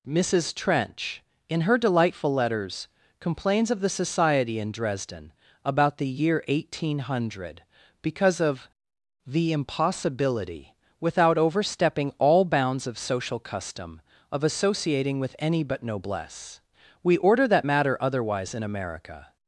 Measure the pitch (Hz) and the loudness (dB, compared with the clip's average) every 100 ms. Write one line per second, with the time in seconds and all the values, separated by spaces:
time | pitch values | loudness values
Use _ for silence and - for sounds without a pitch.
0 | 123 160 180 180 156 - - 151 101 - | -2 -2 2 0 0 -4 0 0 0 -6
1 | - - _ _ _ 165 165 240 226 175 | -10 -10 _ _ _ -2 2 2 4 4
2 | 175 - 151 135 117 110 98 - - _ | 4 2 -2 2 0 0 -4 -10 -16 _
3 | _ _ 175 160 196 208 226 214 190 - | _ _ -6 -2 0 2 0 0 -2 -2
4 | 175 - 160 143 117 110 107 104 113 98 | -4 2 2 2 0 -2 -4 -2 -2 -2
5 | - 85 78 _ _ _ 139 139 147 - | -8 -14 -16 _ _ _ -2 2 2 2
6 | 135 131 160 156 - 143 - - 160 147 | -6 -2 0 0 0 -4 -4 -6 -4 -4
7 | 127 127 113 98 87 80 _ _ _ _ | -2 -2 -4 -6 -12 -14 _ _ _ _
8 | 156 - 196 175 160 131 - _ _ _ | -6 2 2 4 0 0 -10 _ _ _
9 | _ _ - 151 165 151 135 - 165 185 | _ _ -4 0 2 0 -2 0 0 0
10 | 175 131 139 117 87 80 67 _ _ _ | -4 0 0 0 -4 -10 -16 _ _ _
11 | 165 180 165 160 160 175 208 - 165 - | -2 4 4 6 2 2 -4 0 0 2
12 | 143 - 139 175 185 151 131 131 127 113 | -4 2 6 6 4 2 2 -2 -6 -8
13 | - 127 - 120 - 101 - - 87 80 | -4 -4 -2 -8 -6 -8 -8 -12 -12 -14
14 | _ _ _ 143 151 - 196 208 175 139 | _ _ _ -2 0 2 0 0 -2 0
15 | 135 139 131 - 156 165 139 135 117 104 | 0 -2 -4 -2 0 0 0 -4 -4 -6
16 | 98 92 80 - - - _ _ - _ | -4 -6 -6 -16 -18 -20 _ _ -20 _
17 | 180 175 180 233 269 185 139 143 139 127 | 2 4 6 4 4 4 4 2 2 0
18 | 131 131 110 101 95 120 107 101 90 80 | 0 0 -2 -4 -4 -6 -6 -6 -6 -10
19 | - 76 - _ | -14 -18 -20 _